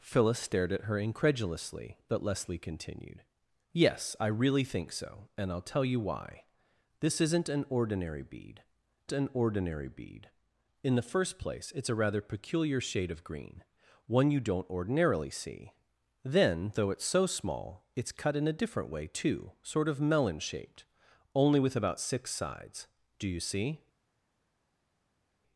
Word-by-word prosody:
Phyllis 115 -2 +4
stared 90 -4 0
at 100 - -3
her 105 -1 0
incredulously, 110 - -1
but - - -1
Leslie 90 - -2
continued: 80 -2 -11 0.5
"Yes, - - +4
I 110 - +1
really 135 +6 +4
think 110 -10 -5
so, 105 0 -8
and 100 -3 -3
I'll 85 0 -4
tell 135 +8 0
you 125 -1 +1
why. 100 -5 -6 0.6
This 155 +2 +2
isn't 170 +1 +4
an 145 -2 -1
ordinary 100 - -1
bead - - -17 0.5
an 140 -1 0
ordinary 95 - 0
bead. - - -16 0.5
In 135 -2 +3
the 120 -1 +1
first 185 0 +1
place, - - -7
it's 135 -3 -3
a 110 -1 +1
rather 105 0 0
peculiar 135 - 0
shade 95 -7 -1
of 85 0 -8
green 75 -4 -12 0.4
one 130 +6 +5
you 145 -1 +3
don't 95 -6 -2
ordinarily 90 - +2
see. - - -9 0.5
Then, 95 +6 +4
though 105 -2 +2
it's 95 - -3
so 185 +1 +5
small, 95 - -4
it's 125 - -4
cut 150 -1 -1
in 150 +2 +2
a 155 - -1
different 230 0 -2
way, 75 -1 -6
too, - - -2
sort 155 0 0
of 150 -2 -1
melon 145 - +3
shaped, - - -7 0.5
only 140 +1 +7
with 135 -1 +2
about 105 - 0
six - - -2
sides. - - -6 0.3
Do 100 - -3
you 85 -2 -4
see?" 125 - -2
115 Hz, 155 wpm, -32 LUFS, 95-145 Hz, 0.6 s, only